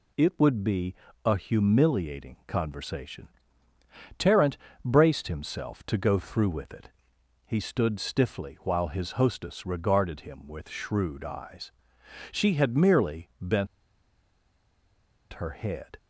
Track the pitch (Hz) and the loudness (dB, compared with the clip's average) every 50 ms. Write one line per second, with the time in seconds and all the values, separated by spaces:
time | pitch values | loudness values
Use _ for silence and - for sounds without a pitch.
0 | _ _ _ - 147 185 _ _ 151 147 131 107 95 107 101 92 90 92 - _ | _ _ _ 2 2 2 _ _ 4 4 4 2 0 0 0 0 -2 -4 -8 _
1 | - - - _ _ 113 107 92 - - 117 107 101 101 104 123 151 165 143 101 | -20 -20 -20 _ _ 0 0 0 0 0 2 4 6 6 6 6 6 4 4 0
2 | 85 73 71 69 65 65 - _ _ - - 95 80 76 71 71 - - - 73 | -4 -4 -8 -10 -12 -14 -18 _ _ -4 -4 -2 -2 -2 -6 -10 -10 -8 -8 -8
3 | - - - - - - _ _ _ _ _ _ _ _ _ _ _ _ - - | -10 -12 -16 -18 -18 -20 _ _ _ _ _ _ _ _ _ _ _ _ -20 -20
4 | - - - _ - 185 214 202 151 139 - _ - - - _ - 127 120 147 | -20 -20 -12 _ 2 4 4 4 4 2 0 _ -20 -20 -20 _ -4 4 6 6
5 | 160 165 151 - - - 85 73 76 - - - 65 62 - - - - - 98 | 6 6 4 -2 -6 -6 -8 -8 -8 -10 -10 -10 -10 -10 -12 -14 -6 -4 -4 0
6 | 92 110 101 95 - - - 117 107 98 80 73 65 - - - - - _ _ | 2 2 2 2 -2 -4 -2 0 0 0 0 -4 -8 -10 -16 -18 -18 -20 _ _
7 | _ _ _ _ _ _ _ _ _ _ 117 107 - - - - 117 113 107 98 | _ _ _ _ _ _ _ _ _ _ -4 -4 -4 -4 -2 0 0 0 0 -4
8 | - - - - 127 - - - 76 69 71 _ - 95 90 87 87 82 73 92 | -8 -4 0 0 0 0 -2 -10 -12 -12 -14 _ -4 -2 0 0 -2 -2 -4 -6
9 | 90 - - - 131 123 - - - 85 - - - 92 90 85 85 104 98 101 | -6 -6 0 2 2 2 0 -4 -14 -14 -14 -12 -6 -6 -6 -2 0 2 2 2
10 | 98 87 78 76 - - 69 67 - 71 76 78 - - - - - - 107 104 | 2 -2 -6 -10 -12 -16 -16 -16 -16 -14 -14 -14 -14 -12 -12 -12 -6 -2 0 0
11 | 95 80 71 69 - - - - - - - - - - _ _ _ _ _ _ | 0 -2 -4 -8 -10 -10 -10 -10 -12 -16 -16 -18 -18 -18 _ _ _ _ _ _
12 | _ - - - - - - - - 208 180 139 143 123 120 139 175 196 185 143 | _ -20 -20 -18 -18 -12 -4 0 0 2 4 2 0 2 4 4 4 6 6 4
13 | 104 76 76 82 90 _ _ _ - 90 104 101 98 - _ _ _ _ _ _ | 2 0 -4 -10 -14 _ _ _ -4 0 0 0 0 -2 _ _ _ _ _ _
14 | _ _ _ _ _ _ _ _ _ _ _ _ _ _ _ _ _ _ _ _ | _ _ _ _ _ _ _ _ _ _ _ _ _ _ _ _ _ _ _ _
15 | _ _ _ _ _ _ - - 87 78 73 - - 107 85 69 - _ - - | _ _ _ _ _ _ -10 -8 -8 -8 -8 -6 -6 -6 -6 -6 -10 _ -20 -20
16 | _ | _